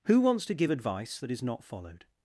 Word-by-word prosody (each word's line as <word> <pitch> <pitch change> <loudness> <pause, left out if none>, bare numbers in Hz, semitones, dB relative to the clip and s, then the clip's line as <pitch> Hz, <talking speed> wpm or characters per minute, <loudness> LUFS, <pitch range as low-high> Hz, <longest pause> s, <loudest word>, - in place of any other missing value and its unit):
Who 220 +3 +8
wants 250 -4 +3
to 205 - -3
give 165 -2 +2
advice 115 -7 -3
that 135 -2 -7
is 125 - -4
not 120 -2 -4
followed? 85 -2 -14
125 Hz, 240 wpm, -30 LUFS, -, -, Who